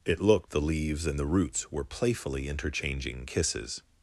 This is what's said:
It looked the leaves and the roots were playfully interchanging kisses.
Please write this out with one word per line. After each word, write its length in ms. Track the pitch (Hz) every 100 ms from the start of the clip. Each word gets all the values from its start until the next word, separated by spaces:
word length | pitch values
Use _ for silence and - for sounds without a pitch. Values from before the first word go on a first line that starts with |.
It 160 | - 87
looked 320 | 98 107 -
the 140 | 76
leaves 460 | 76 80 78 76 80
and 120 | 73
the 60 |
roots 480 | 71 92 90 - -
were 140 | - 67
playfully 640 | - 123 117 71 67 69
interchanging 720 | 71 78 - 73 67 64 62
kisses. 600 | 62 - 82 - 53 - _ _